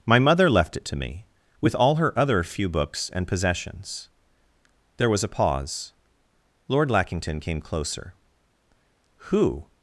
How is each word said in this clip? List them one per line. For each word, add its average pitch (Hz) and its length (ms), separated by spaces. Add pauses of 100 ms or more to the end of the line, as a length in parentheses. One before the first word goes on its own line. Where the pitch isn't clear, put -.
"My 117 140
mother 170 300
left 92 260
it - 100
to - 100
me, 71 320 (340)
with - 140
all 135 200
her 156 220
other 117 260
few 98 260
books 78 440
and 90 140
possessions." - 800 (880)
There 117 140
was 104 140
a 101 40
pause. 69 640 (760)
Lord 139 220
Lackington 85 520
came 80 200
closer. - 540 (1160)
"Who 117 340 (160)